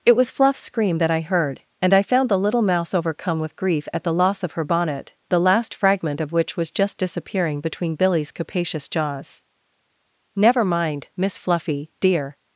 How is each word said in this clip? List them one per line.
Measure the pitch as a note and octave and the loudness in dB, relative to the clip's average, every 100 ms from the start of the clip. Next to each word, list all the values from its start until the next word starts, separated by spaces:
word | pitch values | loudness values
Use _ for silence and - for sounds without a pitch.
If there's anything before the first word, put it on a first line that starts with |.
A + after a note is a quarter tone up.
It | - | 4
was | A3+ B3 | 4 2
Fluff's | - C4+ C#4 | 2 2 2
scream | - - G#3 E3 | -6 -2 0 2
that | D#3+ | 0
I | D#3+ | 0
heard, | D#3+ F3+ D3 C3+ _ _ | 0 0 0 -4 _ _
and | F#3 | 2
I | F#3+ | 2
found | G3+ B3 B3+ | 4 0 2
the | F#3+ | 0
little | G3 A#3+ | 2 0
mouse | G#3 F3 E3+ | 0 0 0
overcome | F3 E3 D3+ - D#3+ | -2 -2 -4 -4 -2
with | D#3 | -4
grief | - F#3 D#3 - | -4 -2 -2 -2
at | E3 | -6
the | F3 | -2
loss | E3+ F#3 G3+ | 2 0 0
of | F3+ | -6
her | - | -4
bonnet, | D3 E3+ E3+ C#3 - _ _ | -2 0 -2 -4 -10 _ _
the | E3+ | 2
last | F3+ G#3 A#3 | 4 2 0
fragment | - G3 G3 D#3+ D3 | 0 0 2 -2 -4
of | D3+ | -2
which | E3 E3 - | 0 0 -4
was | E3 | -4
just | - G3+ - | -2 -2 -2
disappearing | F#3 F3 - G3 E3+ D3 | -4 -4 -6 -2 -2 -2
between | D#3+ - E3+ | -6 -4 -4
Billy's | D#3 F#3 E3+ D3 | 0 2 2 -2
capacious | - E3 F#3 F3 D3+ - | -8 -4 -4 -4 -6 -6
jaws. | E3 D3+ C#3 C#3+ - _ _ _ _ _ _ _ _ _ | -4 -4 -6 -12 -20 _ _ _ _ _ _ _ _ _
"Never | - G#3+ B3+ | 2 4 4
mind, | G3 E3+ E3 D3 - | 2 0 0 -4 -8
Miss | - F#3+ - | -4 -4 -2
Fluffy, | - E3+ - C#3+ D3+ _ | -2 0 0 -4 -6 _
dear!" | F#3 E3+ C#3 - _ | 0 0 -4 -12 _